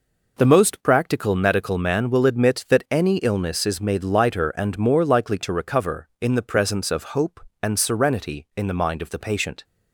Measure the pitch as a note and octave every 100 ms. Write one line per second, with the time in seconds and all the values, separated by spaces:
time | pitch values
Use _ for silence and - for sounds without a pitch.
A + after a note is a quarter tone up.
0 | _ _ _ - B2+ D#3+ G#3 - - C3
1 | E3 - G#2+ F#2 G2 G2 - F#2 F2 F#2
2 | B2 B2+ C3 A#2+ B2 C3 - B2+ - D3
3 | F#3 F#3+ A#2+ G2+ F2 D#2 G#2 F#2 G2+ G2
4 | F#2 G#2 A#2+ G2 D#2 - G2+ G2 A2 D3
5 | D#3+ B2 A#2+ G2+ - F2 - C3 F2+ D2+
6 | - _ A#2+ B2 - A2 G#2 G2+ - E2
7 | - C#3 E3 - - _ G#2+ G#2 - A2+
8 | C#3+ A2+ - D2 - - G2+ F2+ E2 E2
9 | D#2+ - - G#2 - - _ _ _